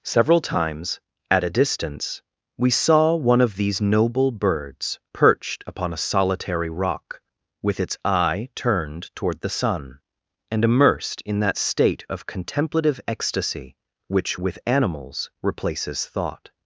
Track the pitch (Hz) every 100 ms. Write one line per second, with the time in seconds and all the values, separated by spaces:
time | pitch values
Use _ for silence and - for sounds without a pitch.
0 | - 120 117 170 - 87 80 78 85 -
1 | _ _ _ 92 85 107 143 - 78 71
2 | - - _ _ _ - 123 - - 156
3 | 156 165 123 123 120 95 101 98 101 107
4 | 117 123 135 113 101 80 71 - - -
5 | _ - 139 - - - - - 90 82
6 | - 101 95 92 - 87 82 82 92 78
7 | _ - _ _ _ _ 101 98 90 -
8 | 101 92 85 87 127 - 123 98 76 78
9 | - - 95 78 98 - 120 87 69 65
10 | _ _ _ _ _ 110 113 123 139 76
11 | - - 104 104 104 - - - 120 -
12 | - 92 - 95 87 - 156 160 151 123
13 | - 113 - 98 - 73 65 _ _ _
14 | _ 95 - - 90 - - 135 110 76
15 | 67 - - _ 98 - 95 78 - 73
16 | - 101 85 76 - _